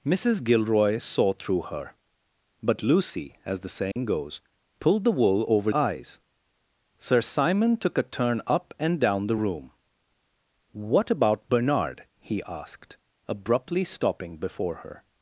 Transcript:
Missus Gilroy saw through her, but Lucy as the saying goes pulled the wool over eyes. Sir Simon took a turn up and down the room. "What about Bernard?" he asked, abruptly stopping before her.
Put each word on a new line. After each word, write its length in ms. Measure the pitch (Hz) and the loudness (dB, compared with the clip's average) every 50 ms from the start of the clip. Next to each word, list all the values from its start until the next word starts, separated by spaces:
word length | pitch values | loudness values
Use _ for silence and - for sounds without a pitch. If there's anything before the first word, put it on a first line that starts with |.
| _ | _
Missus 380 | 131 175 190 - 240 226 185 | 0 0 2 2 0 0 0
Gilroy 560 | 123 113 120 113 110 110 113 107 104 104 104 | 2 4 4 4 4 4 4 4 4 4 2
saw 340 | 120 - - - - 110 98 | 0 -2 0 2 2 2 2
through 380 | 95 _ - - 95 87 80 - | 0 _ -2 -2 -2 -2 -2 -4
her, 240 | 82 73 69 - - _ _ _ _ _ _ _ _ _ _ _ _ _ - | -8 -8 -10 -12 -16 _ _ _ _ _ _ _ _ _ _ _ _ _ -2
but 180 | 113 107 - | -2 0 0
Lucy 540 | - 113 151 196 180 - - 85 73 - - _ _ | 2 2 2 4 2 0 -2 -4 -8 -10 -16 _ _
as 140 | 95 98 92 | -6 -6 -6
the 100 | - - | -4 -6
saying 360 | - - 98 95 - - - | -4 -2 -2 -4 -4 -4 -2
goes 360 | 110 92 78 71 76 - - _ _ _ _ _ _ _ _ | -2 -2 -2 -2 -6 -12 -16 _ _ _ _ _ _ _ _
pulled 240 | - 156 196 220 196 | 2 2 2 4 2
the 80 | 240 | 0
wool 340 | 196 135 117 98 95 101 110 | 2 4 4 4 4 2 2
over 240 | - 113 104 101 107 104 | 2 2 2 2 0 0
eyes. 460 | 151 143 107 82 67 62 - - - _ _ _ _ _ _ _ _ _ _ _ _ _ _ _ | 0 0 -2 -2 -6 -10 -16 -20 -20 _ _ _ _ _ _ _ _ _ _ _ _ _ _ _
Sir 220 | _ - - 131 120 | _ 0 2 2 2
Simon 560 | 107 - - 151 135 156 190 202 220 233 233 | 2 2 0 0 2 2 2 2 2 2 2
took 220 | 226 - 180 - | 2 0 -2 0
a 60 | - - | 0 -4
turn 360 | _ - - 127 120 120 113 - | _ -2 -2 0 0 0 -2 0
up 260 | - 131 175 - _ - - | 0 -2 -2 -2 _ -8 -4
and 180 | 147 165 175 | -2 -2 2
down 300 | 156 123 107 101 98 101 | 2 2 2 2 0 0
the 80 | 104 113 | -2 -2
room. 380 | 110 107 101 87 76 65 64 _ _ _ _ _ _ _ _ _ _ _ _ _ _ _ _ _ _ _ _ | 0 0 -2 -4 -6 -10 -16 _ _ _ _ _ _ _ _ _ _ _ _ _ _ _ _ _ _ _ _
"What 380 | _ 107 104 107 120 190 220 - | _ -10 -4 2 2 2 2 2
about 400 | 226 147 123 107 107 110 _ _ | 0 2 4 2 2 0 _ _
Bernard?" 540 | 127 117 120 135 147 120 82 69 64 - - _ _ _ | 0 2 2 2 0 0 -2 -4 -6 -12 -18 _ _ _
he 240 | _ - 110 95 - | _ -6 -6 -6 -6
asked, 520 | - 85 76 - - - _ - _ - _ _ _ _ _ _ | -8 -10 -10 -10 -12 -16 _ -20 _ -20 _ _ _ _ _ _
abruptly 580 | - 104 101 95 107 117 127 127 - 170 185 190 | -10 -8 -8 0 0 0 0 0 -4 -4 -4 -2
stopping 520 | - - - 135 104 - _ 92 85 85 | -4 -4 -2 -2 -2 -2 _ -10 -12 -8
before 500 | 78 90 92 - - 98 87 80 - - | -8 -8 -8 -6 -4 -4 -4 -4 -6 -12
her. 160 | - - - _ _ _ _ | -16 -18 -18 _ _ _ _